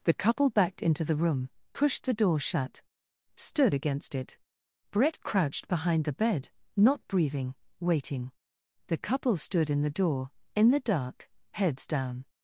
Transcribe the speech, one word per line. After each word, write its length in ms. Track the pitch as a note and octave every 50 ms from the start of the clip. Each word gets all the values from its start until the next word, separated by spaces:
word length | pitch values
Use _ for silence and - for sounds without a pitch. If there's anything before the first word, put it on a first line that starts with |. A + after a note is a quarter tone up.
| _
The 100 | - D#3+
couple 360 | - - G#3 B3 - C#4+ C4+
backed 320 | - G#3+ F#3 F#3+ - -
into 240 | - E3 D3+ - D#3+
the 100 | D3 D#3
room, 340 | D3 E3+ E3+ D3 C3 C3 C3 _ - - _ _
pushed 320 | - D4 C#4+ - - -
the 80 | - A#3
door 260 | - A3 F#3 D#3+ D3+
shut, 420 | - - - D3+ C3 - - - _ _ _ _ _ _ _ _ _ _ _
stood 400 | - - - - - C#4+ G3+
against 420 | C#3+ C3+ - D3+ C#3 C#3+ - - -
it. 240 | C3 C3 - - _ _ _ _ _ _ _ _ _ _ _
Brett 300 | - G3+ B3+ D#4 - -
crouched 440 | _ - - G3+ E3 C#3 - - -
behind 380 | - F3+ D#3 D3+ F3 E3 D#3+ C#3+
the 80 | D#3
bed, 380 | C#3+ - A3 A#3 G3+ C#3 - - _ _ - _ _
not 240 | G3+ G3+ B3 C#4+ C#4 _ -
breathing, 460 | F#3+ F#3 D#3+ C#3 C#3+ C#3 C3 B2+ C3+ _ _ - _ _
waiting. 500 | E3+ F3 E3+ D3+ - - C#3+ B2+ B2 C3 _ _ _ _ _ _ _ _ _ _ _
The 100 | - E3+
couple 400 | - - - A#3 C4+ - C4+ G3+
stood 320 | D#3+ - - - E3+ D#3 D3+
in 140 | D3 C#3+
the 80 | D3 D3+
door, 420 | D3 - F#3+ E3+ C#3+ C3 C3 C3+ _ - - _ _
in 160 | G#3 G#3+ A#3
the 80 | C4+ C#4+
dark, 500 | - - F#3+ C#3+ B2+ B2+ - _ - _ _ - _ _
heads 360 | - - G3+ E3+ C3 - -
down 400 | - D#3 C#3 C3 B2+ B2 B2+ C3 _ _ _